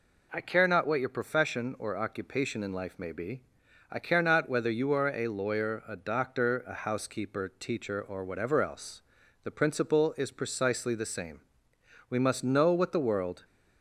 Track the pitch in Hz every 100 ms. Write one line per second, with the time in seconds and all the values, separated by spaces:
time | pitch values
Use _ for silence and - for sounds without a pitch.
0 | _ _ _ 160 - 175 185 175 147 151
1 | 123 - - 156 151 123 120 - 110 95
2 | 107 - 92 139 135 113 101 92 92 -
3 | 85 78 87 131 _ _ _ - _ 117
4 | - 175 165 160 135 123 117 113 139 143
5 | 139 117 117 101 101 107 107 110 - 98
6 | 107 117 127 - 120 123 95 95 - 104
7 | - - 98 101 95 _ - 113 - 101
8 | 104 95 92 92 120 143 87 71 - -
9 | _ _ _ _ 110 - 151 - 151 156
10 | 151 143 127 - 131 - 127 120 123 113
11 | 110 - 85 73 _ _ _ _ _ -
12 | _ 123 131 123 127 135 165 175 180 175
13 | 123 101 90 90 - _ _ _